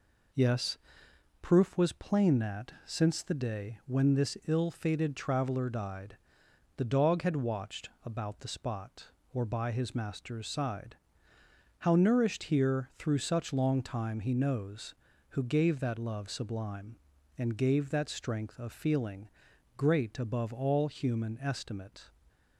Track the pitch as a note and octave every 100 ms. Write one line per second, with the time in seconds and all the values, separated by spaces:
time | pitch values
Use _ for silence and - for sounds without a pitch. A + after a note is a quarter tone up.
0 | _ _ _ - B2 B2 - - _ -
1 | - _ _ _ - F3 F#3+ - F3 -
2 | - G#3 G3 B2+ A2 G2 A#2 - - -
3 | D#3+ - - D3+ B2 G#2+ G2+ A#2 - C3
4 | C#3 C#3 C#3 - - D#3+ E3+ - E3 D#3
5 | D#3 C3+ - C3 C3 B2+ B2+ A#2 G2+ F#2+
6 | G2+ - _ _ _ _ _ - A#2+ C3+
7 | D3+ F3 F3+ D3+ A#2 G#2+ G2 - - _
8 | A#2+ A2 G#2 G#2+ A#2 - C3 G2+ F#2+ -
9 | - _ _ B2+ A#2 A#2 A#2+ A#2 B2 B2+
10 | G#2+ - - A2+ A2 - C#3 G2+ A#2 -
11 | _ _ _ _ _ _ _ _ F3 E3+
12 | G3 B3 A3+ - - D3 C3 C3 C3 _
13 | - C#3+ - E3+ - C3+ C3 C3+ B2 A#2+
14 | A2+ A2 A2 B2 C#3 B2 G2 G#2+ - -
15 | _ _ _ - B2 D3+ E3 C#3+ B2+ A2+
16 | A#2 G#2+ G2+ - A2 A2+ G#2+ G2+ G#2 A2+
17 | _ _ _ - A#2+ G#2+ C3 C#3+ C#3 D3+
18 | D3 - - A2 G#2+ - A#2 - D#3 D3+
19 | A2 G2 G#2+ _ _ _ _ - C#3+ E3
20 | A2+ - A2+ A#2+ A2+ A#2 C3+ C#3+ D3 -
21 | C3 A2+ A2 A2+ C#3 C3 - G2+ F#2+ -
22 | - _ _ _ _